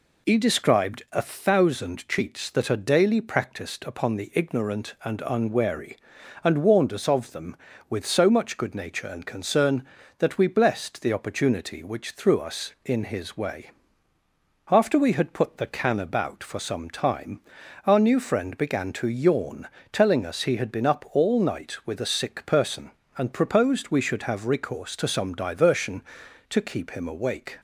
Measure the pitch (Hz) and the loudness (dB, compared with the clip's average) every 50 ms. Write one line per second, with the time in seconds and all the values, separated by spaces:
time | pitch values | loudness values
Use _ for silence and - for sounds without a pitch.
0 | _ _ _ _ _ - 214 226 226 233 - - - 151 120 104 95 98 101 - | _ _ _ _ _ 2 2 4 4 2 0 2 4 4 4 4 2 0 -6 -12
1 | - _ - - - - - - - 196 196 196 180 170 131 - - 90 87 - | -16 _ -4 -4 -4 -4 -12 -4 0 2 4 4 4 4 2 -2 -6 -8 -8 -10
2 | - - - - 117 - _ - - - - 135 120 - 127 107 98 113 139 160 | -8 -6 -4 -4 -4 -6 _ -12 -12 -4 -2 -2 0 0 -2 -2 2 2 4 4
3 | 190 208 226 220 226 - - 135 - - _ - - - - - - - - - | 4 4 2 0 -2 0 -2 -2 -2 -2 _ -12 -12 -12 -12 -12 -12 -12 -6 -2
4 | - 120 110 101 101 - - - 170 - - 123 107 104 104 107 107 - - _ | -2 -2 0 -2 -6 -2 -2 -2 -2 0 -2 -2 -2 0 -2 -4 -6 -8 -14 _
5 | - 113 110 101 - - 127 117 117 110 107 120 117 101 82 76 78 - - _ | -6 -6 -6 -6 -4 -4 -2 0 -2 0 2 0 0 0 -2 -6 -10 -14 -18 _
6 | _ - - - - - - - - 170 160 147 151 208 220 196 147 101 101 101 | _ -20 -20 -20 -20 -20 -20 -2 0 2 2 4 6 6 6 6 4 2 -2 -4
7 | - - 143 131 113 - - 82 80 87 85 _ - - - - - _ 113 104 | 0 0 0 0 0 -6 -12 -12 -12 -12 -14 _ -20 -20 -20 -20 -10 _ -6 -6
8 | - - - - 175 196 233 233 - - - - 120 101 98 101 87 85 - - | -4 0 4 4 6 6 6 4 2 -2 -6 -6 -6 -6 -6 -8 -10 -8 -10 -10
9 | - 98 90 85 87 - - 98 95 - - 151 143 139 139 127 131 - - - | -10 -8 -12 -10 -12 -12 -12 -10 -8 0 2 4 4 4 2 0 -2 -8 -20 -20
10 | - - _ _ 165 165 - - 190 180 - 220 233 220 - - - - - - | -20 -20 _ _ -2 0 2 2 0 2 4 4 4 4 2 -2 -12 -14 -14 -4
11 | - 117 107 98 - 110 - - 143 135 117 87 - - - 78 80 92 113 117 | -2 -2 -2 0 -4 -6 -2 2 2 2 2 2 -2 -10 -12 -12 -10 -10 -10 -8
12 | - - - - - 208 151 90 78 82 - - - - - _ _ - 127 113 | -10 -12 -14 0 2 4 4 4 0 -6 -10 -10 -12 -12 -14 _ _ -2 -2 -2
13 | 104 95 113 95 82 - - - 104 90 76 80 95 - _ _ _ _ _ _ | -2 -4 -6 -8 -8 -10 -8 -8 -6 -6 -8 -10 -18 -20 _ _ _ _ _ _
14 | _ _ _ _ _ _ _ _ _ _ _ _ _ - 180 214 226 - - 294 | _ _ _ _ _ _ _ _ _ _ _ _ _ 4 4 4 6 4 2 4
15 | 285 262 160 135 - - _ - 151 - _ - 117 - - - - 127 117 101 | 4 4 4 2 0 -2 _ -2 -2 -2 _ -6 -6 -6 -4 -2 0 0 0 0
16 | 95 82 - 117 90 69 - _ - - - 98 - - 98 87 82 82 - - | -2 -2 -2 -4 -4 -4 -8 _ -16 -10 -10 -10 -6 -6 -6 -6 -8 -12 -6 -2
17 | - 135 101 67 69 - - - _ _ - - - - - - _ 190 202 214 | 0 0 0 -2 -8 -12 -12 -12 _ _ -20 -20 -20 -20 -20 -4 _ 4 4 6
18 | 214 220 254 262 247 - - 101 87 92 - - 151 147 - 101 92 95 - - | 6 4 4 2 2 0 -2 -2 -2 -4 -4 -4 -4 -2 -2 -4 -4 -4 -6 -4
19 | - 117 117 123 139 180 165 117 82 69 - - - - _ - - _ - - | -4 -4 -2 2 2 4 4 4 -2 -6 -10 -14 -16 -16 _ -20 -20 _ 2 4
20 | 214 214 180 127 101 117 - - - 143 127 104 123 110 - 113 117 143 147 - | 4 4 4 2 0 -2 -6 -4 -2 -2 -2 -2 -2 -4 -4 0 0 0 0 0
21 | - - - 143 160 202 247 240 196 135 90 - - - - - _ - 107 - | -6 -2 2 2 2 4 2 2 2 0 -2 -4 -10 -14 -14 -12 _ -8 -6 -6
22 | 117 - - - - - _ - - - 156 151 123 - - - - - _ _ | -4 -4 -2 -4 -4 -6 _ -14 -2 2 2 2 2 2 -4 -10 -12 -18 _ _
23 | _ _ _ - 135 123 - - 165 - - 214 240 269 277 - - - 156 139 | _ _ _ -4 -4 -4 0 -2 -2 4 4 4 4 4 0 -2 -2 0 0 0
24 | - - 131 110 - - 113 98 107 117 143 131 - - 127 117 92 - - - | 0 0 -4 -4 -4 -6 -6 -4 -2 -2 -2 -2 -2 -8 -10 -10 -10 -12 -6 -4
25 | - 127 - - 98 95 87 82 92 90 85 - 156 175 147 - - - 92 - | -4 -2 -2 -2 -4 -4 -4 -6 -6 -6 2 4 4 4 4 2 -4 -8 -8 -10
26 | _ - - - - - - - _ _ - 214 202 - - 107 - - - 98 | _ -16 -20 -20 -20 -20 -20 -20 _ _ -2 -2 -2 -2 -8 -8 -8 -8 -10 -8
27 | 87 82 80 82 117 131 107 - _ - - - | -8 -8 -6 -4 -4 -4 -4 -4 _ -16 -16 -16